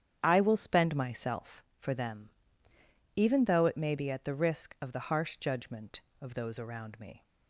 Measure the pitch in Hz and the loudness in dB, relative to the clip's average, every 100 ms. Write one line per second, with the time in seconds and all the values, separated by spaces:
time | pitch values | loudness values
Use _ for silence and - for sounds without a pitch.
0 | _ _ 160 180 202 220 - 180 165 143 | _ _ 4 6 6 2 4 4 4 0
1 | 123 117 127 113 - - _ _ - 131 | -2 -4 -4 -4 -8 -20 _ _ -6 -4
2 | 117 107 107 _ _ _ _ _ _ _ | -6 -8 -16 _ _ _ _ _ _ _
3 | _ - 214 277 226 170 165 - 151 143 | _ 2 4 4 4 6 4 2 -2 -2
4 | 143 131 - 139 165 156 - - 131 127 | -4 -4 -6 0 0 0 -6 -6 -8 -8
5 | - 156 165 - 151 131 - 113 107 - | -2 -2 -2 -6 -4 -4 -6 -14 -10 -12
6 | _ _ 131 120 117 113 117 117 110 107 | _ _ -10 -8 -6 -8 -8 -10 -12 -14
7 | 110 - _ _ | -18 -18 _ _